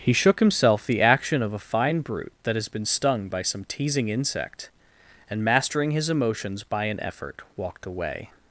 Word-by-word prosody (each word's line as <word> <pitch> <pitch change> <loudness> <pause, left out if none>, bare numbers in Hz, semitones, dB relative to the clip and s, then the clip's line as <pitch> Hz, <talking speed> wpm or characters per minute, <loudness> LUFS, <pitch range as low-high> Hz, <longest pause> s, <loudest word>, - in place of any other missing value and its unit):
He 125 - +4
shook 195 +11 +5
himself 130 - +5
the 120 -4 -1
action 125 +4 +5
of 105 -1 -4
a 105 - -6
fine 125 +11 0
brute 145 - -8
that 115 -2 -1
has 110 -1 -2
been 105 -1 -7
stung 120 -4 +2
by 95 0 -5
some 95 +1 -1
teasing 140 -4 -1
insect, 130 +6 -3 0.6
and, 110 +1 -4
mastering 135 +6 +2
his 155 +1 0
emotions 110 -9 -2
by 105 +1 -3
an 105 -2 -3
effort, - - -9 0.2
walked - - -9
away. 90 -2 -7
115 Hz, 185 wpm, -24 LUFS, 105-140 Hz, 0.6 s, shook